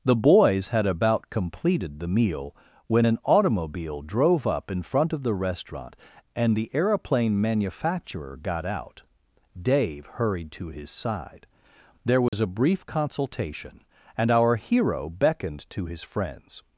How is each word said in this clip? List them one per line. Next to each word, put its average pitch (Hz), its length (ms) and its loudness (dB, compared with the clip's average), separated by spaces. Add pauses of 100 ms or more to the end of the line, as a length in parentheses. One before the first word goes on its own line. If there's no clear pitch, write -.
The 127 120 6
boys 117 540 6
had 107 180 2
about 107 420 0
completed 92 680 -2
the 85 80 -4
meal, 87 480 0 (320)
when 117 180 4
an 113 220 2
automobile 85 760 0
drove 120 460 0
up 78 240 -2
in 92 100 -2
front 151 320 -2
of 147 100 -6
the 117 120 -2
restaurant 85 640 -6 (400)
and 117 200 2
the 110 160 -4
aeroplane 131 680 0
manufacturer 104 960 -2
got 82 280 -6
out. 87 380 -8 (580)
Dave 90 440 0
hurried 92 480 -4
to 85 160 -10
his 73 200 -12
side. - 580 -8 (580)
There 127 160 4
was 117 180 0
a 107 80 2
brief 120 400 0
consultation, 127 920 -6 (360)
and 113 140 2
our 117 240 4
hero 104 540 0
beckoned 90 600 -2
to 92 160 -6
his 82 160 -10
friends. - 600 -8 (140)